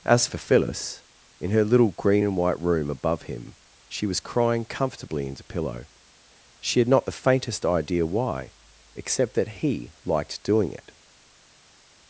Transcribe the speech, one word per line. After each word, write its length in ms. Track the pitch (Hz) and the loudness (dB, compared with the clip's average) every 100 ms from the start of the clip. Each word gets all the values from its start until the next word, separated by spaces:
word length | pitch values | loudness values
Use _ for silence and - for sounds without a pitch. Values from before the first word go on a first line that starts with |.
As 240 | - 120 - | 6 4 4
for 100 | - | -6
Phyllis, 640 | - 127 62 - - - _ _ _ _ | 2 2 2 -6 -10 -14 _ _ _ _
in 120 | 90 | 0
her 120 | 110 | 0
little 280 | 107 123 113 | 4 4 4
green 340 | 87 101 104 | 2 2 2
and 140 | 104 95 | 2 2
white 240 | 90 - | 0 0
room 280 | 87 82 73 | 0 0 0
above 340 | 67 82 82 | -2 -2 -2
him, 340 | - 62 55 - _ _ _ | -6 -10 -12 -18 _ _ _
she 180 | - 104 | -6 -2
was 140 | 92 | -4
crying 440 | - 123 117 117 | -2 0 2 0
comfortably 640 | 113 - 135 - - 76 69 | -4 -4 -4 -4 -6 -6 -6
into 160 | 69 | -8
pillow. 440 | - 85 76 60 60 _ _ _ _ _ _ _ | -6 -4 -4 -6 -14 _ _ _ _ _ _ _
She 200 | - 123 | -2 2
had 80 | 120 | 4
not 180 | 131 - | 4 2
the 60 | |
faintest 540 | - 131 131 - 104 82 | -2 2 2 0 -2 0
idea 400 | 87 73 87 82 | 0 0 0 0
why, 460 | 101 123 69 64 _ _ _ _ | 0 -2 -4 -10 _ _ _ _
except 400 | - - - 120 | -14 -6 -2 0
that 140 | - 101 | 0 -2
he 440 | 110 151 82 60 - | -2 -2 -2 -6 -10
liked 380 | 92 78 76 - | -2 -2 -2 -8
doing 300 | - 107 85 | 0 2 2
it. 200 | 50 - - _ _ _ _ _ _ _ _ _ _ | -4 -18 -20 _ _ _ _ _ _ _ _ _ _